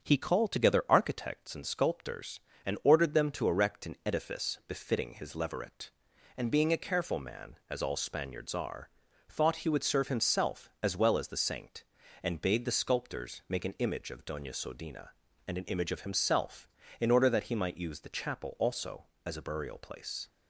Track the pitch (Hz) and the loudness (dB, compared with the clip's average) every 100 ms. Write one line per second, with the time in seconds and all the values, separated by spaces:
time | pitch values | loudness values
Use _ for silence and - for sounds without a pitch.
0 | - 143 - 185 220 131 110 90 - 165 | 4 2 4 2 2 4 6 6 6 4
1 | - - - - - - - - 143 170 | 4 -6 -8 -10 -10 -10 -8 2 2 2
2 | - 50 - - _ - - 104 - 156 | -6 -8 -10 -14 _ -10 -6 2 8 8
3 | 165 151 151 - 104 87 104 - 85 - | 8 4 2 2 2 4 2 0 -10 -4
4 | - 85 - - - - - - - 117 | -2 -2 -4 -6 -6 -8 -10 -10 -2 0
5 | 60 - 73 80 80 69 60 _ - _ | 0 -8 -10 -4 -4 -4 -8 _ -16 _
6 | _ _ - - 120 147 156 160 - 180 | _ _ -18 -6 0 2 2 0 0 -2
7 | - 80 65 50 50 - _ 73 71 71 | 0 -4 -4 -10 -14 -16 _ -4 -2 -2
8 | - 80 69 58 58 90 64 50 - _ | -4 -4 -6 -8 -6 -4 -4 -8 -14 _
9 | _ _ _ - 156 - 160 151 - 139 | _ _ _ 2 2 2 0 0 2 0
10 | 135 123 - - 170 - - _ 104 87 | 0 0 0 0 0 -4 -18 _ -2 2
11 | 113 87 67 - - 64 52 - _ _ | 4 4 0 -4 -4 -4 -8 -20 _ _
12 | - - 92 82 95 113 120 - - 123 | -20 -6 -4 0 2 2 0 -2 2 0
13 | - 65 62 - _ 92 95 - 120 71 | 0 -8 -8 -12 _ -4 -4 -2 -2 -2
14 | - 62 - 73 69 - 65 67 80 53 | -6 -12 -8 -6 -6 -8 -8 -8 -10 -10
15 | - _ _ _ - 90 92 92 87 87 | -16 _ _ _ -6 -6 -2 -2 0 -2
16 | 98 - - 139 - - - _ - - | -4 -4 0 0 0 -12 -20 _ -20 -4
17 | 117 123 127 110 - 113 90 80 85 76 | 4 6 6 4 0 -2 -2 -2 -6 -6
18 | - - 151 127 69 - 120 - - 52 | -10 -6 -6 -6 -8 0 0 0 -8 -10
19 | - _ - 80 76 78 69 50 - - | -16 _ -8 -8 -6 -4 -6 -10 -14 -12
20 | - - - _ | -10 -10 -10 _